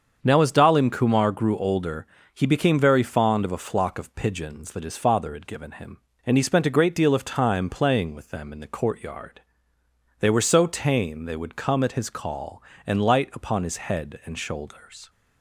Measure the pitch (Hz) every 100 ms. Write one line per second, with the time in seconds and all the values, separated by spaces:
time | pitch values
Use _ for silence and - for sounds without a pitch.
0 | _ _ 127 139 147 - 151 156 131 -
1 | 120 113 107 98 110 107 98 95 87 78
2 | - _ _ - 135 147 175 151 139 131
3 | 120 120 113 107 98 87 - 104 90 -
4 | - - 113 90 76 76 78 - 80 -
5 | 123 110 82 73 78 95 78 - - -
6 | _ _ - 131 131 180 151 135 175 170
7 | 156 135 - - 123 95 92 - 143 127
8 | 82 73 - 82 73 76 76 - 113 104
9 | - - - - _ _ _ _ _ _
10 | _ _ 107 113 - 165 170 - 139 135
11 | 87 76 82 80 82 - - 139 127 -
12 | 110 - - 71 69 - - - - 101
13 | 104 131 139 - - 104 87 - - 90
14 | 73 - - 80 - 73 73 - - -
15 | - _ _ _